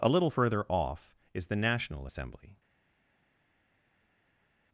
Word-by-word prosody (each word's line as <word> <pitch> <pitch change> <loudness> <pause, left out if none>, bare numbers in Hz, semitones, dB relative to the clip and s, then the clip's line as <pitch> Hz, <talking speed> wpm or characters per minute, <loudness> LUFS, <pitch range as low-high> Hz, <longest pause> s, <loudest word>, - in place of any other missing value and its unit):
A - - +7
little 175 -3 +5
further 115 -7 +2
off - - -2 0.2
is 90 -2 -3
the 105 - -2
National 105 - 0
Assembly. 65 -2 -10
105 Hz, 100 wpm, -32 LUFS, 85-120 Hz, 0.2 s, A